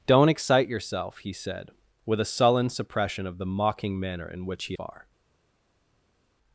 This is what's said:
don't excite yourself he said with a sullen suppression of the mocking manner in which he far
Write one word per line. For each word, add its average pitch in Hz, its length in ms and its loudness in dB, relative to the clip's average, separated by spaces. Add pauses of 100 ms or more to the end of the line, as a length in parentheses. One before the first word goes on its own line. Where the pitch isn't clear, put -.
don't 139 220 8
excite 135 380 2
yourself 98 520 -8
he 98 140 -8
said 92 380 -10 (340)
with 110 140 0
a 110 60 0
sullen 123 440 4
suppression 101 580 -6
of 87 100 -10
the 92 80 -8
mocking 98 540 -2
manner 90 300 -8
in 90 160 -10
which 92 200 -8
he - 80 -10
far - 340 -12 (1500)